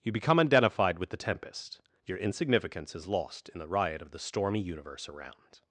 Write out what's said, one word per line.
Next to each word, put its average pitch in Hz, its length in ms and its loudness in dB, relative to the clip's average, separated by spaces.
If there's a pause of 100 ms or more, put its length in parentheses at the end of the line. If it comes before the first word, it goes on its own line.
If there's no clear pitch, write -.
You 113 80 0
become 147 280 4
identified 117 580 6
with 90 140 -6
the - 120 -10
tempest; - 560 -6 (280)
your 113 100 -6
insignificance 107 800 0
is 82 120 -10
lost 90 420 -4
in 90 100 -12
the 80 80 -10
riot 85 340 0
of 78 80 -14
the 82 80 -14
stormy 101 420 -2
universe 78 480 -8
around. 71 520 -16 (120)